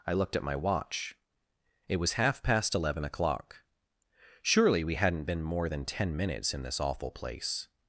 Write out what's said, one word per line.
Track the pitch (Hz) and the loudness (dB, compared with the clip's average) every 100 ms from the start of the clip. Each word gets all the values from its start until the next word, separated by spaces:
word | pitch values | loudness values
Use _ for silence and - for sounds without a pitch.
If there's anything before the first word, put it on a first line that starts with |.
I | - | 0
looked | 90 95 | 0 0
at | - | -2
my | 71 | -2
watch. | 71 87 95 - - - - _ _ _ _ _ _ - | -2 0 0 -2 -8 -8 -12 _ _ _ _ _ _ -4
It | 92 | 0
was | 85 | 0
half | - 123 - | 2 0 0
past | - 113 - | 2 2 2
eleven | 95 78 76 | 0 0 -2
o'clock. | 71 - 82 65 - - _ _ _ _ _ _ - - | -4 0 0 0 -6 -20 _ _ _ _ _ _ -20 -8
Surely | - 220 226 90 | 2 6 6 6
we | 80 | 2
hadn't | 82 95 85 | 4 2 2
been | 76 85 | -2 -2
more | 80 85 85 | 0 0 0
than | 76 69 | -2 -6
ten | - 95 76 | -2 -2 0
minutes | 95 58 - | -2 -2 -4
in | 71 | -4
this | 64 - | -6 -2
awful | 69 69 65 | -2 -2 -6
place! | - 62 58 - - - _ | -8 -10 -6 -6 -6 -8 _